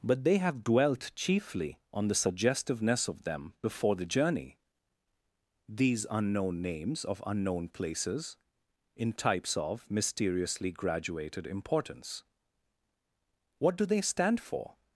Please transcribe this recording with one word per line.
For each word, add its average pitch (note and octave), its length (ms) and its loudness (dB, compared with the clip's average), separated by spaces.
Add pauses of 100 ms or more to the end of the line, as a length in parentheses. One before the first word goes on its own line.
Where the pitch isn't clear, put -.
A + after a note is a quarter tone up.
But B2+ 200 0
they F3 140 4
have E3 260 4
dwelt B2 520 4
chiefly F#2+ 640 0 (140)
on G#2 140 0
the G2+ 80 2
suggestiveness A2+ 920 2
of - 160 -8
them D#2 380 -6
before G#2+ 340 2
the F2+ 100 -4
journey: B2+ 520 0 (1120)
these A#2 400 2
unknown G2+ 520 0
names F2 440 -4
of F#2+ 200 -4
unknown F#2+ 440 -2
places, F2+ 680 -6 (580)
in A2+ 180 -2
types G2 420 0
of F2+ 340 -4
mysteriously F#2 840 0
graduated E2 760 -4
importance G2+ 760 -4 (1400)
what F3 140 2
do G#3 100 2
they G3+ 160 2
stand G3+ 400 2
for? - 320 -8 (220)